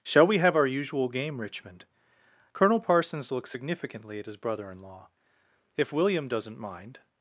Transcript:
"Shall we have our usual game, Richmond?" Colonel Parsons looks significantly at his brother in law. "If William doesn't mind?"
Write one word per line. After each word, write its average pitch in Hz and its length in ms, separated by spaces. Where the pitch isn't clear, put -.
"Shall 156 240
we 208 120
have 165 160
our 147 120
usual 135 420
game, 135 300
Richmond?" 101 460
Colonel 208 280
Parsons 165 520
looks 127 200
significantly 120 680
at 101 60
his 104 120
brother 107 340
in 92 100
law. 95 280
"If 147 160
William 165 340
doesn't 113 320
mind?" 101 400